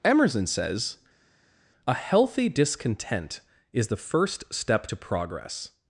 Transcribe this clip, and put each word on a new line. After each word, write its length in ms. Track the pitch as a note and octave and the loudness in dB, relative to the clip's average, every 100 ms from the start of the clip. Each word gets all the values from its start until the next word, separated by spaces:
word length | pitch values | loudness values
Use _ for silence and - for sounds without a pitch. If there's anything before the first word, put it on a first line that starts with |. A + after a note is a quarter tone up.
Emerson 440 | - D4 A#3 A2 F#2 | 4 6 4 2 -2
says, 500 | - E2+ G2 - - _ _ _ _ _ _ _ _ - | -2 -2 -4 -6 -8 _ _ _ _ _ _ _ _ -4
"A 60 | |
healthy 560 | B2+ - G3 B3+ - A#3+ | -4 4 4 4 2 0
discontent 880 | C#3+ C#3+ - B2 G#2+ - G#2 D#2 - _ _ _ | 2 2 2 -2 -4 -4 -4 -4 -14 _ _ _
is 160 | A#2+ A2 | -2 -2
the 100 | G#2 | -4
first 480 | - D#3+ F#3+ - - | -2 0 0 -4 -10
step 360 | - - A2 - | -8 0 -2 -2
to 100 | G#2 | -12
progress." 760 | - F2+ F2 E2 - - - _ | -4 -4 -4 -8 -12 -14 -14 _